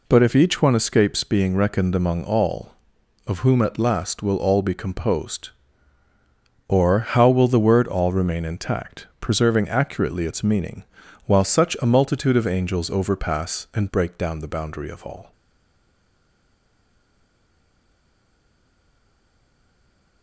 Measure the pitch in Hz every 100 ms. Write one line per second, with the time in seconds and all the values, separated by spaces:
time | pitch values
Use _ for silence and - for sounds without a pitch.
0 | _ 120 117 131 175 - 143 117 - 117
1 | 101 - - 104 95 92 101 - 92 90
2 | 90 85 80 110 95 - - _ _ _
3 | _ _ - 92 131 127 110 - 120 95
4 | 87 - 101 98 95 101 98 90 95 -
5 | 113 82 123 - - _ _ _ _ _
6 | _ _ _ _ _ _ - 98 87 101
7 | 113 123 123 127 127 123 107 120 120 92
8 | 90 92 90 85 82 85 - 120 - -
9 | - _ - 107 117 113 98 120 139 -
10 | 85 87 82 - 104 104 82 - - _
11 | - - - 98 95 - 170 - 120 127
12 | 139 139 131 123 110 92 90 92 82 95
13 | 92 95 - 78 85 - - - 101 101
14 | 87 - 85 80 76 82 78 76 71 -
15 | - - - _ _ _ _ _ _ _
16 | _ _ _ _ _ _ _ _ _ _
17 | _ _ _ _ _ _ _ _ _ _
18 | _ _ _ _ _ _ _ _ _ _
19 | _ _ _ _ _ _ _ _ _ _
20 | _ _